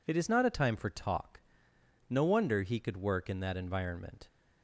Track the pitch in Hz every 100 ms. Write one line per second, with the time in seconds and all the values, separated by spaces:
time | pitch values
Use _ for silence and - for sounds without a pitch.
0 | - 160 165 233 254 - 131 110 104 -
1 | - 87 - - _ _ _ _ _ _
2 | _ 127 160 220 180 104 92 117 - 95
3 | 101 92 - 95 95 92 92 95 90 87
4 | 92 - - _ _ _